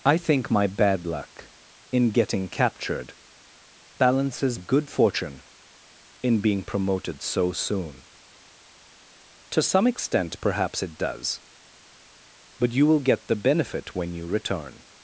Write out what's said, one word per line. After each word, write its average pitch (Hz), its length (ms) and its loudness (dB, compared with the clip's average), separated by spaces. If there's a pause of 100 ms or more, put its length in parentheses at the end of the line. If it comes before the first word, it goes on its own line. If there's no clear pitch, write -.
"I 151 140 4
think 143 320 0
my 104 160 4
bad 98 400 0
luck, - 460 -8 (400)
in 123 180 2
getting 104 400 0
captured, 80 640 -4 (880)
balances 131 600 0
good 135 360 -2
fortune 80 500 0 (800)
in 117 180 2
being 101 220 2
promoted 95 640 -4
so 90 320 0
soon." 82 500 -6 (1500)
"To 156 100 2
some 196 240 2
extent 98 560 0
perhaps 95 400 -2
it 82 160 -6
does, 62 420 -6 (1160)
but 120 160 0
you 139 120 6
will 156 140 4
get 127 280 2
the 113 80 2
benefit 127 600 -2
when 87 160 -2
you 85 140 -6
return. 82 580 -4 (200)